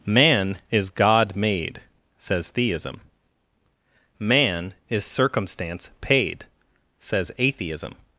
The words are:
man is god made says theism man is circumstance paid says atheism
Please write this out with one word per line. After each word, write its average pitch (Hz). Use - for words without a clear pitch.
man 104
is 101
god 107
made 101
says 87
theism 90
man 104
is 107
circumstance 95
paid -
says 92
atheism 98